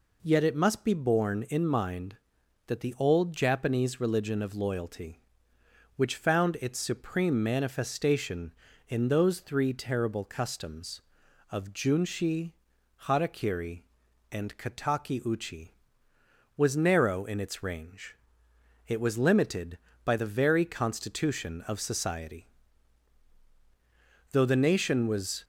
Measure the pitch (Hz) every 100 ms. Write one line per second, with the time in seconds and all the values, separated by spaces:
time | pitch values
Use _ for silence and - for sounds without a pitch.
0 | _ _ 165 156 156 143 190 214 220 180
1 | 127 113 104 101 120 151 170 127 92 90
2 | 92 98 _ _ _ _ - 117 127 123
3 | 139 165 180 160 127 131 139 127 127 127
4 | 120 110 104 107 104 101 101 92 85 -
5 | 82 - _ _ _ _ _ _ _ -
6 | 127 - 165 160 175 160 127 - - 123
7 | - 180 180 123 107 127 135 - 120 -
8 | 147 143 - 87 85 _ - - _ 117
9 | 120 147 185 180 - 139 135 131 120 123
10 | 117 104 98 - 120 - 82 80 85 -
11 | _ _ _ _ _ 107 98 98 135 151
12 | 175 - 170 160 165 _ _ _ _ _
13 | - 139 165 - 110 87 85 85 _ _
14 | _ _ _ 107 104 - 117 - - 147
15 | - 127 120 113 - 80 80 _ _ _
16 | _ _ _ _ _ - 147 143 165 185
17 | 113 92 101 101 98 - 95 82 80 98
18 | - - _ _ _ _ _ _ - 113
19 | 117 110 143 208 151 92 85 87 _ _
20 | - 113 110 104 143 160 170 - 113 110
21 | 110 - 156 131 87 82 - 104 - 113
22 | 95 82 80 80 - _ _ _ _ _
23 | _ _ _ - _ _ _ _ _ _
24 | _ _ _ 135 127 131 143 190 - 131
25 | 113 107 95 -